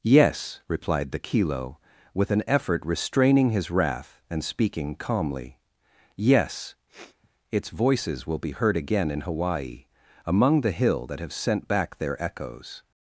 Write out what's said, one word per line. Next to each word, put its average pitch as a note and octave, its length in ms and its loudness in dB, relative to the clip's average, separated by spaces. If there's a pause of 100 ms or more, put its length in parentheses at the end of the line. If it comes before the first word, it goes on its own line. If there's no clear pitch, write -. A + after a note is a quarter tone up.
"Yes," A#2 640 4
replied D2+ 440 -2
the D2 80 -4
kilo, C#2 580 -2 (380)
with G2 160 0
an G#2 160 2
effort G#2+ 380 0
restraining C3 640 2
his G2+ 180 -2
wrath D2+ 500 -2 (120)
and E2 120 -2
speaking D2+ 520 -4
calmly C#2 640 -4 (560)
"yes; G#2+ 580 2 (760)
its G#2 180 -2
voices F2+ 560 0
will D#2+ 140 -2
be D2 140 -4
heard G#2+ 220 2
again E2 360 0
in D2 100 -2
Hawaii, D#2 640 -4 (400)
among B2+ 360 4
the A2 100 2
hill F2 340 0
that D2 140 -8
have E2 140 -8
sent - 340 -2
back G2 300 -2
their C#2+ 260 -4
echoes." C2 600 -10 (220)